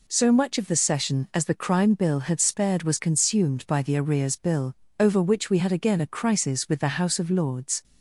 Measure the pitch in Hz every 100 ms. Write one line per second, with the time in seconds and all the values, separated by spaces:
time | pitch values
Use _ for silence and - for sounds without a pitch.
0 | _ - 240 240 277 - 196 160 - 147
1 | - 135 135 175 160 160 - 180 208 202
2 | 175 143 135 170 - - 196 180 160 151
3 | 170 156 - 220 160 131 - 147 139 143
4 | 143 143 135 - 180 156 131 - - -
5 | 208 196 175 214 - 180 185 180 226 185
6 | 151 - 233 208 143 131 - 156 143 143
7 | 180 - 165 185 147 127 131 - _ _